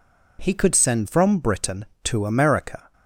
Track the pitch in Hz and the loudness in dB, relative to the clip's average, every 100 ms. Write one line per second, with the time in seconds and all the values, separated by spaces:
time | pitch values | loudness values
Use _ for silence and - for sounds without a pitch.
0 | _ _ _ - - 190 190 - - 117 | _ _ _ -6 -4 0 2 4 2 0
1 | 104 165 190 202 120 98 - 95 - _ | 0 2 2 2 0 -2 -4 -8 -14 _
2 | - 113 101 117 151 117 - - _ _ | -6 -4 -2 0 2 0 -4 -18 _ _